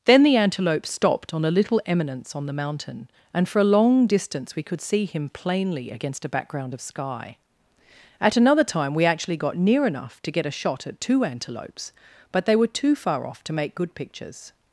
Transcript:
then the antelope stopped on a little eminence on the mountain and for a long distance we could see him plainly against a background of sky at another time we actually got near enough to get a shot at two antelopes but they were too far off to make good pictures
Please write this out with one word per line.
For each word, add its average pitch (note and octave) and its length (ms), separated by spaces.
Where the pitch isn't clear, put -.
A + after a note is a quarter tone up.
then C4 180
the C#4+ 140
antelope F#3 500
stopped - 460
on D#3+ 120
a D#3+ 60
little G#3+ 340
eminence D3 500
on C#3+ 120
the C#3 60
mountain C#3+ 540
and F3 140
for - 120
a G3+ 140
long A#3+ 340
distance F#3+ 480
we D#3 80
could - 180
see G#3 240
him D3+ 240
plainly F3+ 640
against C3+ 340
a C3 40
background C3 460
of C3 80
sky B2 560
at - 160
another C#4 260
time D3 320
we E3 100
actually E3 320
got D3 200
near A3+ 280
enough B2+ 380
to D#3+ 80
get D3+ 160
a C#3+ 40
shot C#3+ 360
at - 140
two C4 240
antelopes A#2+ 680
but F#3 140
they A3 100
were A3+ 120
too C#4+ 280
far C3 320
off A#2+ 180
to D#3+ 80
make D3+ 220
good F3 180
pictures - 600